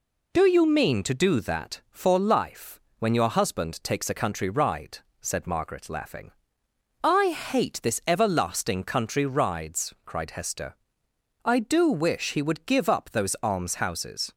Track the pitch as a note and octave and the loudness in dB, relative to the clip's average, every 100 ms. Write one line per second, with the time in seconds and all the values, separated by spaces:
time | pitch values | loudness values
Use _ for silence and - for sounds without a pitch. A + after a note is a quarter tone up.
0 | _ _ _ E4 F#4+ F4 D#4+ D4+ A3 A2 | _ _ _ 4 6 6 6 4 4 2
1 | F#2+ B2+ G3 C3+ - D#2+ - - _ - | 0 2 2 2 0 -4 -6 -16 _ -2
2 | F#3+ F#3 G3+ F3+ F2 - - - _ _ | 2 2 4 2 0 -10 -20 -20 _ _
3 | A2+ A#2 A2+ - - - E2 E2 - G#2 | 0 2 2 2 0 -2 -6 -6 -4 -4
4 | - G2 A2 G2+ F#2+ A#2 C3+ D#2 C#2 - | -4 -2 -4 -2 -2 0 -2 -2 -10 -18
5 | _ _ - F2+ F2+ E2 D#2 D2 - D#2 | _ _ -6 -4 -2 -4 -4 -12 -8 -8
6 | - - G#1 _ _ _ _ _ _ _ | -8 -14 -16 _ _ _ _ _ _ _
7 | D4+ F#4 G4 D4+ - C4 - - A#2+ - | 2 4 2 -2 -2 0 0 -2 -4 -2
8 | - F3 A3 D#3 F2+ - - F#2 F2+ C3 | 0 2 4 2 0 -2 -2 -4 -2 -2
9 | A2 C#3+ C#3+ C3 A2+ E2 D#2+ E2 - - | -2 -2 0 0 0 -2 -6 -6 -8 -10
10 | - E2+ D#2+ - - - C#2 _ _ _ | -8 -8 -6 -8 -8 -8 -10 _ _ _
11 | _ _ _ _ A#3 B3+ - D#4 E4+ F3 | _ _ _ _ 0 0 2 2 2 2
12 | E3 F#2+ - D3+ D3 D#3 - C4 G3 E3+ | 0 0 -2 -2 -2 -4 0 2 2 0
13 | - A2+ G2 - A2 F#2 F2 - G2+ E2+ | 0 -2 -2 -2 -2 -2 -4 -4 -4 -4
14 | A#1+ G1+ - | -8 -8 -8